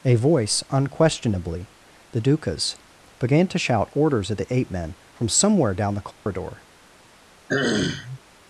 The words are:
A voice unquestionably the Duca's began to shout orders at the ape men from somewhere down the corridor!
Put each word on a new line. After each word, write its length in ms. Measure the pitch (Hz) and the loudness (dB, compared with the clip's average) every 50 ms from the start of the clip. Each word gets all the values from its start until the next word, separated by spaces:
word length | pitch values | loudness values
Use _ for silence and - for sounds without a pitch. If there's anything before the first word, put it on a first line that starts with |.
| - | 4
A 120 | 131 123 | 4 4
voice 480 | 113 117 147 170 139 107 104 - - - - | 4 4 4 4 2 2 0 -2 -4 -4 -2
unquestionably 960 | - 135 139 135 - - 160 156 - - - 117 101 92 82 85 82 87 95 - - _ - - - - - _ | 0 0 0 -2 2 2 2 2 2 0 -2 -2 -2 -2 -4 -6 -8 -8 -10 -14 -18 _ -20 -20 -20 -20 -20 _
the 100 | - 120 | -6 -2
Duca's 540 | 110 135 147 151 - - 80 - - - - - - - - - - - - - | 2 2 0 0 0 -6 -4 -4 -6 -6 -8 -10 -20 -20 -20 -20 -20 -20 -8 -4
began 280 | - 120 139 156 185 185 | 0 2 4 4 4 2
to 100 | - 175 | 0 -4
shout 320 | - - 127 104 90 - | -2 0 0 0 0 0
orders 400 | - 143 151 160 143 107 95 95 | 0 0 2 2 2 0 -2 -2
at 80 | 110 | -4
the 140 | 92 95 - | -6 -4 -2
ape 200 | 127 131 - - | -2 -2 -2 -2
men 240 | 95 90 85 80 - - - - - | -6 -8 -6 -8 -12 -16 -20 -20 -8
from 140 | - 120 | -4 -4
somewhere 460 | 110 - - 185 208 220 185 139 104 95 | 0 2 2 4 4 4 4 2 2 0
down 200 | 92 104 101 101 | 0 -2 -2 -2
the 80 | 101 | -4
corridor! 640 | - - - - - 107 90 92 85 - - - - - - - - - - - - - - - - - - - - - 135 135 131 120 110 104 90 85 - - - 120 131 - - - - - - | -8 -12 -18 -8 -8 -6 -6 -6 -8 -10 -12 -16 -20 -20 -20 -20 -20 -20 -20 -20 -20 -20 -20 -20 -20 -20 -20 -20 -8 -4 -4 -2 0 0 0 0 -2 -2 -4 -8 -12 -14 -16 -16 -18 -20 -20 -20 -20